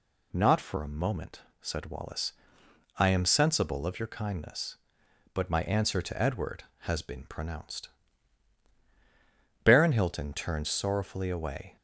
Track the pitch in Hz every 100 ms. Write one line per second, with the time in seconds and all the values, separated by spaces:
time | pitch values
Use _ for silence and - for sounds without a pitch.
0 | _ _ _ 90 110 143 - 76 76 73
1 | 90 90 80 - - _ - 78 78 78
2 | - - - _ _ - - _ _ -
3 | 95 92 90 - 156 - 80 71 78 -
4 | 113 - 104 92 - - - - _ _
5 | _ _ _ - 90 82 80 104 104 95
6 | - - 120 117 76 - - _ - 80
7 | - 67 64 - 80 80 - - - _
8 | _ _ _ _ _ _ _ _ _ _
9 | _ _ _ _ _ _ - 127 165 117
10 | 90 - 71 69 - 78 76 - 101 101
11 | 95 95 92 87 78 69 90 _